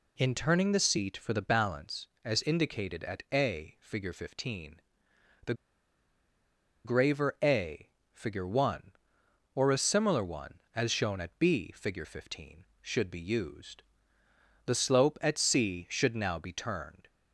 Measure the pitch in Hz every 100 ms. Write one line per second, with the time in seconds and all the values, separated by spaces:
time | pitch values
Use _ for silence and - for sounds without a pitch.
0 | _ - 131 120 143 170 196 202 - 110
1 | 98 - - 104 98 113 104 76 - -
2 | - _ 117 110 - 165 151 - 95 85
3 | - 92 - 139 135 82 80 _ - 107
4 | 95 - 82 - 131 101 76 78 _ _
5 | _ _ _ _ - 117 _ _ _ _
6 | _ _ _ _ _ _ _ _ 113 120
7 | 139 143 143 - 147 123 85 73 - _
8 | _ - 117 98 90 113 135 82 95 _
9 | _ _ _ _ _ - 135 135 - 202
10 | 220 147 92 76 69 - _ - 117 -
11 | 110 98 87 _ 170 139 87 - 107 90
12 | 78 78 - - 71 76 - _ - -
13 | 95 87 85 117 85 - - - _ _
14 | _ _ _ _ _ _ - 123 - 127
15 | 147 - 147 147 - 143 107 90 87 -
16 | 131 113 98 85 85 - 120 92 76 87
17 | - _ _